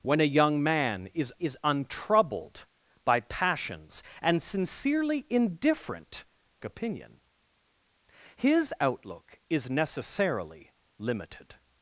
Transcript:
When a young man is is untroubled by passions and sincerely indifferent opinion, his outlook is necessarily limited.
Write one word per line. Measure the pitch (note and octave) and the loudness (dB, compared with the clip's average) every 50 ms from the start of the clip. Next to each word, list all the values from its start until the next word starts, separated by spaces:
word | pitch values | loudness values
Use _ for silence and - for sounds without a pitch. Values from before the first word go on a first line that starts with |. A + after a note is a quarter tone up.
When | - B2 D3 D#3 | 2 2 4 4
a | D#3 | 4
young | D3 C#3 D3+ D3+ D3+ D3+ D3 C#3+ | 4 6 6 6 6 4 2 2
man | D#3 D#3+ D#3 C#3 A#2+ G#2 F#2 F#2 G2 _ | 2 2 2 0 0 -2 -4 -8 -8 _
is | E3 C#3+ A#2+ - _ | -4 -6 -6 -4 _
is | F3 D3 B2+ - | -6 -6 -6 -2
untroubled | - D3+ C#3+ C#3 C3+ - - - - - G#3+ G#3+ G#3 D3 A2 F2 D#2 D2 _ - - _ _ _ _ _ _ _ _ | 0 0 0 0 -2 -6 -8 -12 -2 4 4 4 4 2 -2 -8 -8 -10 _ -20 -20 _ _ _ _ _ _ _ _
by | - A#2+ A#2+ | 2 2 2
passions | A2 _ - - F#3 F#3 E3+ - - - F#2 D#2+ D#2 D#2 - - - - - - | 2 _ -4 0 0 0 0 -2 -4 -10 -10 -12 -12 -16 -18 -18 -18 -18 -14 -2
and | - E3 E3+ E3 | 2 2 2 2
sincerely | - - - G3 F#3 E3+ - - - C#4 D4 D#4 D#4 D4 D4+ C#4+ - _ | 0 -2 -2 -2 -2 -2 -4 -4 -2 0 0 0 0 0 -2 -2 -2 _
indifferent | A3+ B3 A#3+ G3+ E3+ E3 - D4+ D#4 - - - F#2 E2 D2+ _ - - - _ _ _ _ _ _ _ - | 2 2 2 2 -2 0 2 2 2 2 -4 -10 -10 -10 -10 _ -16 -16 -16 _ _ _ _ _ _ _ -12
opinion, | - _ - A3+ A#3 F3+ E2+ C2 A1+ A1+ _ _ _ _ _ _ _ _ _ _ _ _ _ _ _ _ _ _ _ _ - - - - | -12 _ -6 -6 -6 -6 -8 -12 -18 -20 _ _ _ _ _ _ _ _ _ _ _ _ _ _ _ _ _ _ _ _ -20 -20 -20 -8
his | - - C4+ D#4 E4 D#4 - - - | 0 2 4 4 4 2 -2 -2 0
outlook | D3 C3+ A#2+ - - G2+ E2+ E2+ _ _ - _ _ _ | 0 0 0 -2 -10 -12 -14 -14 _ _ -20 _ _ _
is | E3 D3 A#2+ B2+ | -2 -2 -2 -2
necessarily | C3 D3 D#3 - - - - - - - G3+ F3+ C3 G#2 E2+ D#2 D#2+ D#2 C2+ - _ _ _ _ _ | -2 -2 -2 -2 -4 -8 -8 -6 -2 0 0 0 0 -2 -4 -8 -12 -20 -20 -20 _ _ _ _ _
limited. | _ G#2 A#2+ A#2+ G2+ E2 - - - - _ - _ _ _ _ _ | _ -4 -2 -2 -4 -6 -10 -16 -20 -20 _ -20 _ _ _ _ _